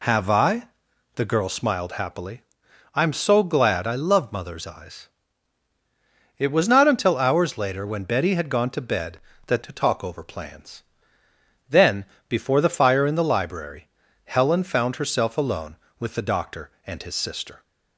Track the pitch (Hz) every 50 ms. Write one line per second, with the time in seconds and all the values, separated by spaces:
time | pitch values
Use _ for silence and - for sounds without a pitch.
0 | - 120 113 110 92 95 107 104 123 165 214 240 - _ _ _ _ _ _ _
1 | _ _ _ - 117 98 113 110 95 95 - - - 110 98 90 87 87 - -
2 | 98 87 - - 87 95 113 123 _ _ _ _ _ _ _ _ _ _ _ 143
3 | 160 165 139 - - - 208 208 202 170 156 143 123 110 95 87 92 113 120 131
4 | 151 180 196 190 139 110 117 98 87 85 85 82 - - 78 78 78 - - -
5 | - _ _ _ _ _ _ _ _ _ _ _ _ _ _ _ _ _ _ _
6 | _ _ _ _ _ _ _ _ 135 139 143 160 170 220 247 269 285 302 262 -
7 | - 190 160 127 131 127 143 170 175 147 - - 104 98 92 95 101 101 107 104
8 | 95 90 117 127 151 190 190 170 165 143 135 120 120 127 - 151 127 113 113 90
9 | 82 82 85 - - - _ _ - - 123 117 - - 139 - - 131 - -
10 | - 90 85 - 80 - - 95 80 76 69 71 - - - - _ _ _ _
11 | _ _ _ _ _ _ _ _ _ _ _ _ _ _ 131 170 196 131 98 101
12 | 98 _ _ _ _ _ 123 110 - - 135 143 156 165 - - 135 127 131 135
13 | 143 147 151 165 165 156 123 101 90 82 90 82 76 71 71 82 _ _ _ _
14 | _ _ _ _ _ - - 127 131 143 165 185 180 - - 127 120 123 127 -
15 | 147 - - 127 117 113 - - 143 127 101 82 80 78 78 _ _ _ _ _
16 | 117 113 - 131 107 104 101 90 85 - - 82 76 - _ _ _ - 87 78
17 | - - - - - - - - - - - - _ _ _ _ _ _ _